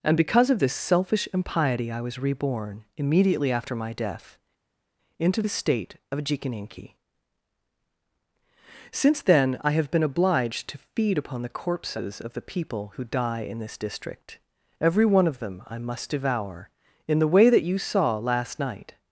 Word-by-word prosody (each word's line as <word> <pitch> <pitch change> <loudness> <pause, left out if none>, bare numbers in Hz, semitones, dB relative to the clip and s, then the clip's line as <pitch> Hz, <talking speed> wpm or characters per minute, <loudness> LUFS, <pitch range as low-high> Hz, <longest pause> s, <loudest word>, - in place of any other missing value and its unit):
And 155 +1 +3
because 235 - +5
of 265 -5 +3
this 135 -4 +2
selfish 185 +7 +1
impiety 135 -10 0
I 115 +1 -5
was 120 +1 -6
reborn, 125 -6 -3
immediately 150 -1 +3
after 120 +1 -3
my 115 0 -5
death, 110 -6 -7 0.8
into 185 +6 +1
the 215 -1 0
state 125 - -1
of 140 - -3
a - - -3
jikininki. 130 -7 -6 2.0
Since 290 +1 +3
then 135 -8 +5
I 150 0 +1
have 155 -3 0
been 165 -2 +2
obliged 155 -6 +1
to 145 - -9 0.2
feed 210 -6 +1
upon 130 -4 -6
the 120 - -5
corpses 170 - -5
of 115 +1 -9
the - - -6
people 110 - -6
who 130 - -6
die 115 -2 -2
in 115 - -8
this 110 -1 -8
district: 105 -1 -9 0.4
every 165 +7 +4
one 195 -5 +6
of 135 -5 -5
them 95 -5 -8
I 115 - -9
must 120 +1 -7
devour 120 - -3 0.4
in 155 0 +2
the 155 0 +4
way 200 +9 +9
that 235 - +5
you 180 +3 -1
saw 170 - +1
last 120 +4 -2
night... 130 -8 -6
140 Hz, 165 wpm, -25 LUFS, 115-175 Hz, 2.0 s, way